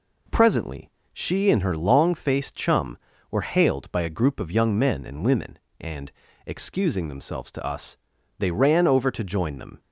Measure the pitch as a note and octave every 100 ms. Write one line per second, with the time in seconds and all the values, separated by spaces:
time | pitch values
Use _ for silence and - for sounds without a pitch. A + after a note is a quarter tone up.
0 | _ _ _ - A3+ C#3 G1+ C2+ - _
1 | _ - - F#3+ G3+ B2 F#2+ D#2+ F2 C3
2 | E3+ E3 - C#3 C3+ - - C3+ C2 A#1+
3 | _ _ _ G#2 - F3+ D3+ C#2 - F2+
4 | E2+ D#2+ B2+ - E2 G2 A2+ G#2 C3+ D2
5 | B1 C#2+ G2 A#2+ - - _ _ E2 D2+
6 | C#2 _ _ _ - - - - G3 G2
7 | D#2+ C#2 - C#2 - - C#2+ C#2+ - -
8 | _ _ _ _ F#2+ F2 C3+ E3 F3 C3
9 | B2+ - G2 G2 E2 C#2 G1+ - _